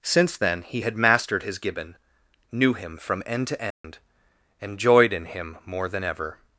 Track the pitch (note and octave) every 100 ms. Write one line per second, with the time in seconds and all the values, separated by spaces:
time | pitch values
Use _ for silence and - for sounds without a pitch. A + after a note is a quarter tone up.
0 | - E3+ F3 - F#2+ E2+ - B2 G#2+ A2
1 | A2+ A#2 - G2 G#2 F#2+ G2+ E2+ E2 F2
2 | _ _ _ _ _ A#2 C3 G#2+ F2 D#2+
3 | - F#2+ - A#2+ B2+ C#3+ A2 - D#2+ -
4 | _ _ _ _ _ _ G2+ G2+ A#2 A#2+
5 | A#2 F2+ E2 F#2 E2 D#2 - F#2 F#2 G2
6 | F#2 D#2+ D#2 - _